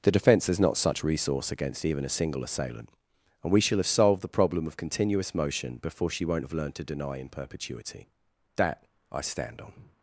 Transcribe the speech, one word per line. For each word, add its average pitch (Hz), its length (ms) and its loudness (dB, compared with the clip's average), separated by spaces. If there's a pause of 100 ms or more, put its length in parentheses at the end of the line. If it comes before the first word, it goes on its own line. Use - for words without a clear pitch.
The 101 80 6
defence 98 360 6
has 90 120 0
not 92 180 4
such - 260 0
resource 73 480 -2
against 69 340 -6
even 73 180 0
a 71 60 -6
single 73 340 -2
assailant, 60 460 -8 (540)
and 85 80 0
we 101 100 8
shall 107 160 0
have 92 100 0
solved 101 340 4
the 90 60 -8
problem 85 380 2
of 78 120 -8
continuous 98 580 -2
motion 69 420 -2
before 80 320 -4
she - 160 -4
won't 82 180 0
have 67 120 -10
learned 76 220 -4
to 76 100 -10
deny 71 320 -6
in 67 120 -12
perpetuity. - 760 -12 (480)
That - 300 0 (260)
I 73 100 -4
stand - 380 -8
on." - 300 -20 (140)